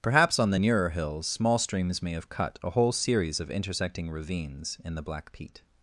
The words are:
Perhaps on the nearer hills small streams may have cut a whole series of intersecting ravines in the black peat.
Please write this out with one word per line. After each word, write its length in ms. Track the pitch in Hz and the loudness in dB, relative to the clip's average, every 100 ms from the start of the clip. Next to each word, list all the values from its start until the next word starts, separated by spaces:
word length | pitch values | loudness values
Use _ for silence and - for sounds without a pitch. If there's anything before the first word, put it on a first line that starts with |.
Perhaps 380 | 113 143 165 - | 4 6 6 4
on 100 | 107 | 4
the 100 | 95 | 4
nearer 340 | 104 110 87 | 4 4 2
hills 360 | 80 76 76 - | 0 -2 -4 -6
small 320 | - 113 117 | 0 2 2
streams 420 | - 95 90 90 | 2 0 0 -2
may 120 | 87 | -2
have 160 | 82 - | -4 -6
cut 280 | - 90 - | -4 -4 -2
a 80 | 90 | -2
whole 220 | 123 120 | 2 2
series 480 | - - 117 82 76 | 2 2 2 2 -2
of 100 | 76 | -4
intersecting 600 | 90 95 90 92 90 82 | -4 -4 -4 -4 -4 -6
ravines 680 | 78 80 90 73 69 78 - | -8 -6 -6 -6 -8 -10 -10
in 100 | 87 | -8
the 80 | 80 | -6
black 300 | 76 78 - | -6 -10 -10
peat. 280 | - - - _ _ | -16 -16 -16 _ _